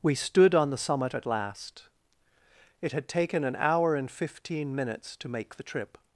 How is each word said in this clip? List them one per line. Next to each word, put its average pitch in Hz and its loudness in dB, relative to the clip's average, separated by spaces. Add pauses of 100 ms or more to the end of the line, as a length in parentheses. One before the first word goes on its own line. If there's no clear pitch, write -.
We 147 2
stood 185 6
on 147 4
the 131 -4
summit 131 0
at 123 -6
last 104 -6 (960)
it 160 -4
had 139 -4
taken 170 0
an 131 -2
hour 165 4
and 135 -2
fifteen 151 -6
minutes 127 -4
to - -12
make 117 -8
the 135 -14
trip. - -8 (160)